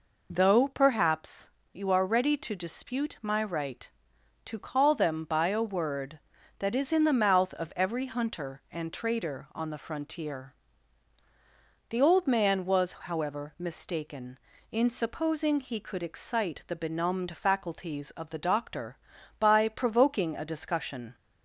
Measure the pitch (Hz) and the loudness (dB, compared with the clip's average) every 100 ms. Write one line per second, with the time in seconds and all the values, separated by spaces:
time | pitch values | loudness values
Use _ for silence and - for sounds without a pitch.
0 | _ _ _ 175 190 214 269 - 277 226 | _ _ _ 2 4 6 4 4 4 4
1 | 170 160 - - - _ _ - 196 185 | 0 0 -6 -14 -18 _ _ -8 0 2
2 | 190 233 262 294 - 196 170 - - 254 | 4 2 2 -2 -4 -6 -6 -10 -6 -4
3 | 294 - 214 214 214 170 143 120 - _ | -4 -6 -2 -2 0 -2 -4 -8 -14 _
4 | _ _ _ _ - 220 - 262 294 302 | _ _ _ _ -10 -10 -4 2 4 4
5 | 180 160 156 156 170 214 226 190 156 139 | 2 0 -2 0 2 0 -2 -2 -2 -4
6 | 135 151 _ _ - _ 196 240 277 320 | -6 -12 _ _ -20 _ -2 0 2 2
7 | 311 254 208 185 185 - 165 - 190 240 | 4 4 6 4 2 -4 -8 -2 -2 -2
8 | 262 240 226 - 139 135 _ 170 165 - | -4 -4 -4 -4 -8 -10 _ -8 -6 -4
9 | 226 233 175 135 139 - 160 151 - 151 | -2 -2 -4 -6 -10 -8 -6 -6 -8 -8
10 | 147 - 151 135 131 _ _ _ _ _ | -6 -6 -6 -8 -12 _ _ _ _ _
11 | _ _ _ _ _ _ _ _ _ 233 | _ _ _ _ _ _ _ _ _ 4
12 | 285 370 285 233 202 190 180 190 180 - | 6 6 4 2 4 2 2 2 2 -4
13 | - 170 147 143 147 - 175 - - 165 | -6 -2 -2 -4 -10 -6 -6 -6 -6 -6
14 | 151 135 123 131 _ - _ 220 240 - | -6 -10 -10 -14 _ -20 _ 0 0 0
15 | 240 - 320 311 302 294 - 220 - 185 | -4 -2 -2 0 2 0 -2 -6 -4 -6
16 | 170 - - 233 196 143 - 160 160 160 | -6 -8 -4 -2 -2 -6 -8 -6 -4 0
17 | 175 185 180 170 196 190 180 160 175 143 | 0 0 -4 -2 0 0 -2 -8 -6 -6
18 | 143 - 160 156 175 214 - 147 117 - | -8 -10 -8 -4 0 0 -2 -8 -8 -12
19 | _ - - _ 214 214 220 - 240 220 | _ -20 -20 _ 4 6 4 0 2 6
20 | 285 240 165 156 151 156 - 165 - 131 | 4 4 -2 -2 -6 -8 -2 -4 -4 -10
21 | 117 - _ _ | -10 -16 _ _